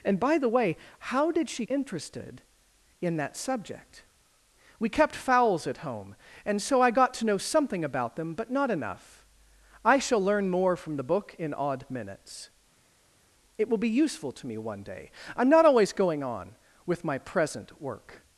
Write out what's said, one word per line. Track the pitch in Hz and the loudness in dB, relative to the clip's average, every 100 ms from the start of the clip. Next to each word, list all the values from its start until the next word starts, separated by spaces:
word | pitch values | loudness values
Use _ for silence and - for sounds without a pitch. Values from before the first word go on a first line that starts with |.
And, | - 196 | 0 0
by | 262 320 | 2 2
the | 247 | 4
way, | 247 208 151 - - | 2 2 -2 -12 -16
how | - 247 320 | -4 0 2
did | 339 277 | 2 -2
she | - 214 | -4 -4
interested | 277 262 170 - 127 - 123 _ _ _ _ _ _ | -2 -4 -8 -10 -12 -14 -16 _ _ _ _ _ _
in | 180 165 | -4 -2
that | 139 - | -4 -6
subject? | - 262 - - - - _ _ _ _ _ _ _ _ | -4 -6 -6 -14 -16 -20 _ _ _ _ _ _ _ _
"We | 214 | -4
kept | 254 294 - | 2 2 2
fowls | - 247 233 170 147 | 2 4 4 2 -2
at | 120 | -6
home, | 151 110 98 98 - - | -8 -10 -12 -18 -20 -10
and | - 208 | -4 -4
so | - 262 | 2 4
I | 247 | 4
got | 233 254 | 4 2
to | - 226 | 2 0
know | 196 | 0
something | - 311 277 190 | 2 0 0 -2
about | 147 127 117 - | -2 -2 -4 -6
them | 165 | -8
but | 160 233 | -8 -4
not | 262 277 | -2 0
enough. | 180 107 90 - - _ _ _ _ _ - | -2 -4 -8 -16 -20 _ _ _ _ _ -2
I | 220 269 | 2 4
shall | - 226 | 4 2
learn | 190 208 196 | 2 2 2
more | 180 185 175 | 2 2 0
from | 160 147 | -4 -8
the | |
book | 127 185 - - | 0 -2 -2 -8
in | 160 | -8
odd | 135 143 131 - | -4 -4 -4 -8
minutes. | 127 98 98 - - - _ _ _ _ _ _ _ _ _ _ - | -10 -10 -14 -18 -20 -20 _ _ _ _ _ _ _ _ _ _ -6
It | 214 | -2
will | 226 | 0
be | 233 | 0
useful | 226 311 - 139 | 2 0 -2 -10
to | - 131 | -10 -10
me | 110 | -8
one | 110 101 | -8 -10
day. | 98 92 - - - - | -12 -14 -16 -18 -12 0
I'm | 254 | 6
not | 320 330 | 8 8
always | 247 190 | 6 4
going | - 185 151 | 2 0 0
on | 131 110 92 - _ _ - | -4 -8 -10 -18 _ _ -6
with | 170 | -4
my | 160 135 | -2 -6
present | - 190 151 120 95 - | -4 -2 -2 -4 -14 -12
work." | 139 107 - - _ | -10 -10 -14 -20 _